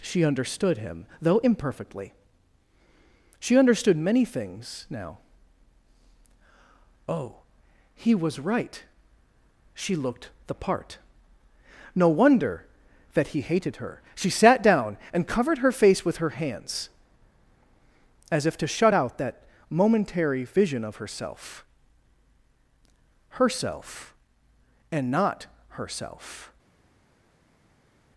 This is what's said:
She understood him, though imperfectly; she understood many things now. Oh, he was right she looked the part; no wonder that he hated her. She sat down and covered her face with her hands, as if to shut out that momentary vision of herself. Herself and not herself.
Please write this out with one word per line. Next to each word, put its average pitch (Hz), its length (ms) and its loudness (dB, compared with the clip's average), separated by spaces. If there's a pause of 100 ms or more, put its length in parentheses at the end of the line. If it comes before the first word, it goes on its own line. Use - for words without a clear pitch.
She 170 240 0
understood 143 540 -2
him, 85 260 -12 (160)
though 165 160 4
imperfectly; 139 760 -2 (1200)
she - 180 4
understood 233 400 6
many 214 280 2
things 107 640 -10
now. 95 300 -12 (1900)
Oh, 151 280 -6 (600)
he - 200 2
was 160 240 -2
right 196 440 -6 (920)
she - 220 -4
looked 127 360 -8 (160)
the - 80 -8
part; - 420 -6 (960)
no 180 160 4
wonder 160 560 2 (480)
that 147 140 2
he 143 140 -4
hated 165 340 -4
her. - 260 -14 (140)
She 190 160 -2
sat 240 320 6
down 135 340 4 (160)
and 175 140 -2
covered 254 320 0
her 254 120 2
face 196 320 4
with 165 140 -2
her 160 140 -2
hands, 123 580 -8 (1400)
as 151 160 0
if 160 100 -2
to 160 100 -4
shut 220 280 2
out 143 260 0
that 127 240 -6 (260)
momentary 170 760 0
vision 139 400 0
of 107 120 -10
herself. - 680 -12 (1700)
Herself - 840 -4 (800)
and 135 180 -2
not 175 360 -2 (240)
herself. - 800 -14 (1600)